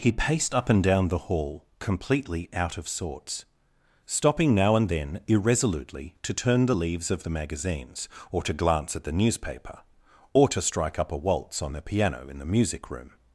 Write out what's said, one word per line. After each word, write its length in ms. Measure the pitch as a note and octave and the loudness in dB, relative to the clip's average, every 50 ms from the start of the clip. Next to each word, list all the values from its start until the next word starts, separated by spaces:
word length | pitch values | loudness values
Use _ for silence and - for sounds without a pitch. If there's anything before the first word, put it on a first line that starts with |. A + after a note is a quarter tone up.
He 100 | - A#2+ | 4 2
paced 440 | A2+ - - - D#3 D#3+ - - C#3+ | 2 2 0 0 0 0 0 0 0
up 120 | B2+ - | 0 2
and 160 | - A#2 G2+ F2+ | 4 4 4 6
down 260 | F#2+ F#2+ F#2+ F#2 E2+ | 6 4 4 4 2
the 200 | F2+ E2 - - | 0 -2 -2 -2
hall, 340 | F#2+ D#2+ D2+ C#2+ D2+ D#2+ _ _ _ | -2 -2 -2 -4 -8 -12 _ _ _
completely 720 | _ - - F#2+ F2 - - C#3+ C#3+ - - E2+ E2 F2 - - | _ -4 -4 -4 -4 0 0 0 0 0 -4 -6 -6 -6 -6 -4
out 220 | F2 F2 E2 - - | -4 -4 -4 -4 -8
of 80 | D#2+ | -10
sorts, 580 | - - - F#2+ D#2+ C#2 - _ - - - - _ _ _ _ _ _ _ _ _ _ _ _ | -10 -8 -8 -8 -8 -8 -10 _ -12 -12 -12 -12 _ _ _ _ _ _ _ _ _ _ _ _
stopping 480 | - - - - D3 D3 - E3 D3 A2 | -6 -4 2 2 2 4 4 4 4 6
now 200 | G2 G2 G#2 A2 | 6 6 6 6
and 140 | A2 A2+ F2+ | 4 4 2
then 300 | E2+ D#2 D2 C#2+ D#2+ G#2 - | 0 -2 -2 -4 -8 -8 0
irresolutely 880 | - A2 G#2+ G2 A2+ A#2+ A#2 - A2+ E2+ D2 B1+ - - C#2 D2 - _ _ - | 2 2 4 4 4 2 2 2 0 -2 -2 -6 -10 -12 -12 -12 -12 _ _ -8
to 100 | - - | -6 -6
turn 320 | - - B2+ B2 B2 B2+ | -2 2 2 4 4 4
the 80 | B2 | 4
leaves 400 | B2+ F2 E2+ E2+ E2+ E2+ E2 - | 2 2 0 0 -2 -4 -2 -4
of 140 | G2 E2+ - | -4 -4 -2
the 80 | E2+ | -6
magazines, 760 | D#2+ D#2 D#2 D2+ D2+ D2 - F#2 E2+ C#2+ B1+ - - - - - - - - - | -4 -4 -4 -6 -8 -4 -4 -4 -4 -4 -8 -12 -14 -14 -14 -14 -16 -20 -12 -6
or 140 | - F2 - | -4 -4 -2
to 100 | - D#2+ | -2 -2
glance 420 | D2 E2+ E2+ E2 D2+ D2 - - | 0 2 2 2 2 0 -6 -10
at 100 | E2 - | -8 -6
the 60 | D2 | -4
newspaper, 680 | D2 F2+ G#2+ A#2 - - - - B1+ - _ - - - _ _ _ _ _ _ _ _ _ _ _ | 0 2 2 2 2 -2 -8 -10 -10 -10 _ -16 -18 -18 _ _ _ _ _ _ _ _ _ _ _
or 140 | C3+ C#3+ C3 | 6 6 6
to 120 | - C#3+ | 4 -2
strike 380 | - - - F2+ D#2+ D2+ - - | -4 -2 -2 -2 -4 -2 -2 -4
up 120 | D#2 - | -4 -4
a 60 | E2 | -4
waltz 460 | C#2+ D#2 F#2+ F2+ C#2 - - - - F2 | -4 0 0 0 0 -2 -8 -8 -8 -6
on 100 | C#2+ | -6
the 80 | C#2 D2 | -6 -8
piano 480 | - - G2+ G#2 G#2 F2+ C2 B1 C2 C#2 | -8 -4 0 0 0 0 0 -4 -12 -14
in 100 | C#2 C#2 | -12 -10
the 60 | C2+ | -4
music 460 | D#2 G2 A#2 A#2 E2+ - - - - | 0 2 2 2 2 -2 -10 -10 -12
room. 220 | C#2 A#1+ B1 - - _ _ _ | -12 -12 -12 -18 -20 _ _ _